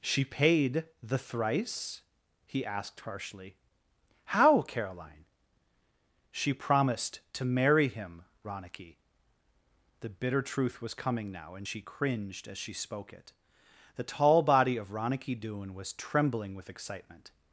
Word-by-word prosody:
"She 135 - +1
paid 150 +1 +3 0.2
the 130 +3 -2
thrice?" 115 -4 -3 0.4
he 135 -1 -4
asked 100 0 -7
harshly. 95 -1 -10 0.7
"How, - - +7
Caroline?" 85 -8 -8 1.1
"She 140 - 0
promised 135 -4 +1
to 130 - -4
marry 135 +4 +5
him, 95 -8 -11 0.2
Ronicky." 95 -4 -12 1.0
The 115 - -8
bitter 125 +7 -1
truth 130 -2 -3
was 115 -1 -6
coming 115 -6 -4
now, 85 -1 -13
and 100 +1 -11
she 105 +2 -6
cringed 100 -8 -4
as - - -12
she - - -7
spoke - - -8
it. - - -20 0.6
The - - -5
tall 160 +1 +6
body 130 -4 +6
of 105 -2 -8
Ronicky 125 +4 -3
Doone 105 -4 -9
was 95 -1 -8
trembling 115 -6 -1
with 95 -1 -15
excitement. - - -13
115 Hz, 130 wpm, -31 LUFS, 100-135 Hz, 1.1 s, How